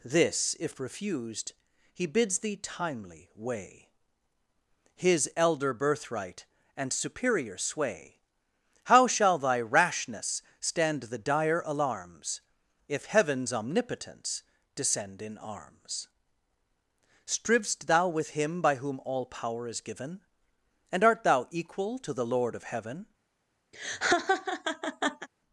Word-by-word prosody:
This -, -, +3 dB
if -, -, -6 dB
refused, 125 Hz, -, -6 dB, 0.4 s
he 180 Hz, -, -3 dB
bids 200 Hz, +2 st, +2 dB
thee 215 Hz, -2 st, -4 dB
timely 110 Hz, -, -8 dB
weigh 110 Hz, -3 st, -9 dB, 1.0 s
His 175 Hz, -3 st, +4 dB
elder 160 Hz, -5 st, +3 dB
birthright, 140 Hz, -9 st, -3 dB, 0.3 s
and 135 Hz, -2 st, -5 dB
superior 245 Hz, -, -1 dB
sway. -, -, -4 dB, 0.6 s
How 250 Hz, +1 st, +10 dB
shall 195 Hz, -6 st, +5 dB
thy 130 Hz, -4 st, +1 dB
rashness 115 Hz, -, +2 dB, 0.2 s
stand 155 Hz, -5 st, 0 dB
the 120 Hz, +1 st, -8 dB
dire 155 Hz, +8 st, +2 dB
alarms 115 Hz, -, -3 dB, 0.5 s
If 140 Hz, -2 st, -4 dB
heaven's 140 Hz, -, +3 dB
omnipotence 135 Hz, -, -3 dB, 0.3 s
descend 95 Hz, 0 st, 0 dB
in 110 Hz, 0 st, -10 dB
arms? 105 Hz, -4 st, -9 dB, 1.2 s
Striv'st 235 Hz, +1 st, +2 dB
thou 165 Hz, +2 st, +5 dB
with 160 Hz, -4 st, -2 dB
him 150 Hz, +4 st, -2 dB
by 150 Hz, -3 st, +5 dB
whom 135 Hz, +1 st, -6 dB
all 130 Hz, -1 st, -3 dB
power 115 Hz, 0 st, -6 dB
is 110 Hz, -4 st, -5 dB
given? 130 Hz, -, -10 dB, 0.7 s
And -, -, 0 dB
art 225 Hz, 0 st, +7 dB
thou 130 Hz, -9 st, +5 dB
equal 195 Hz, +8 st, -5 dB
to 150 Hz, -, -6 dB
the 125 Hz, -2 st, -2 dB
lord 120 Hz, -1 st, 0 dB
of -, -, -12 dB
heaven?" 120 Hz, -, -8 dB
145 Hz, 110 wpm, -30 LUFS, 120-180 Hz, 1.2 s, How